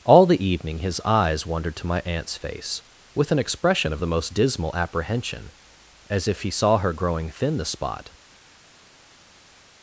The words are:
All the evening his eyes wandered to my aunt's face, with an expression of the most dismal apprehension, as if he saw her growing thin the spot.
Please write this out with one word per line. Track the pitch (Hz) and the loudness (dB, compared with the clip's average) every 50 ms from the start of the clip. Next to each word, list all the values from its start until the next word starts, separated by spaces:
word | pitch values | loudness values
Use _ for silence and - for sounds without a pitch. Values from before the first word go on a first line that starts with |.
| - | 8
All | 120 131 175 190 | 10 10 10 10
the | 175 175 - 98 | 8 4 2 2
evening | 95 90 82 - 80 78 80 | 0 0 0 -2 -6 -6 -4
his | 80 95 85 - - | -4 -4 -4 -2 0
eyes | - 110 110 92 80 78 78 - | 2 2 2 2 2 0 -2 -2
wandered | 85 82 82 80 82 78 | -4 -4 -2 -4 -4 -6
to | - - | -6 -4
my | 87 87 87 | -4 -4 -2
aunt's | - 90 85 82 78 - - | -2 -4 -6 -6 -6 -6 -8
face, | - - - - - - - - - - - - - - - - | -8 -8 -10 -10 -10 -8 -8 -8 -8 -10 -16 -20 -20 -20 -8 -2
with | 135 147 - | -2 0 2
an | 165 139 | 2 0
expression | 120 - - - - 175 - - - 78 78 | 0 -2 -4 0 0 0 0 2 -2 -2 -2
of | - | -2
the | 87 | -2
most | 82 82 82 85 - 90 | 0 0 -2 -2 -2 0
dismal | 98 113 135 - - 82 78 - | 0 2 2 0 -2 -4 -4 -2
apprehension, | 87 87 - - 85 - - 110 120 - - - 57 52 - - - - - - - - - - - - - | -2 -4 -2 -4 -6 -4 -2 -4 -4 -4 -8 -12 -12 -14 -18 -20 -20 -20 -20 -20 -20 -20 -20 -20 -20 -8 -4
as | 104 98 - | -2 -2 0
if | 107 95 - - | -2 -4 -2 -4
he | 98 | -4
saw | - - 110 104 110 | -2 2 4 4 4
her | 95 90 92 85 | 4 2 -2 -2
growing | 80 90 87 82 80 80 80 | 0 -2 0 0 -2 -4 -6
thin | - - 123 143 160 | -6 -4 -2 -2 -2
the | 113 78 | -2 -4
spot. | - - - - 64 52 50 - - - - - - - - - - - - - - - - - - - - - - - - - - - - - - - - - - - - | -4 -6 -4 -6 -6 -6 -8 -14 -20 -20 -20 -20 -20 -20 -20 -20 -20 -20 -20 -20 -20 -20 -20 -20 -20 -20 -20 -20 -20 -20 -20 -20 -20 -20 -20 -20 -20 -20 -20 -20 -20 -20 -20